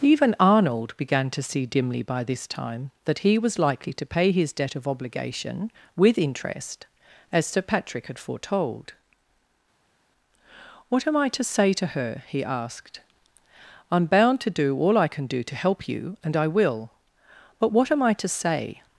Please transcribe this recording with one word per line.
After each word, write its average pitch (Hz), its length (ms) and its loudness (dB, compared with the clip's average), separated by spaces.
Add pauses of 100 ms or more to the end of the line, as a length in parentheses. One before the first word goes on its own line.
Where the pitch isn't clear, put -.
Even 285 360 6
Arnold 180 580 4
began 135 320 0
to 135 140 -6
see 131 240 -4
dimly 123 340 0
by 127 220 -4
this 123 240 -6
time 123 420 -8 (160)
that 151 140 0
he 208 180 4
was 226 220 -2
likely 147 340 0
to - 120 -8
pay 180 260 2
his 175 200 2
debt 135 240 -4
of 135 120 -6
obligation 127 840 -6 (240)
with 214 240 4
interest - 680 -6 (460)
as 165 140 2
Sir - 160 -2
Patrick - 460 -4
had 127 100 -12
foretold. 123 760 -6 (2000)
"What 254 180 2
am 311 100 2
I 285 120 2
to - 140 -4
say 202 300 2
to 190 140 -2
her?" 127 400 -6
he 139 160 -4
asked. - 580 -8 (920)
"I'm 175 140 2
bound 226 360 6
to 220 100 -2
do 139 260 0
all 190 220 4
I 170 80 4
can 143 180 -6
do 123 180 -4
to - 120 -10
help 190 340 -2
you, 123 340 -8
and 156 140 -2
I 156 100 2
will. 151 440 0 (680)
But 226 120 2
what 240 200 4
am 294 120 2
I 226 100 4
to 202 160 -4
say?" 139 540 -4 (160)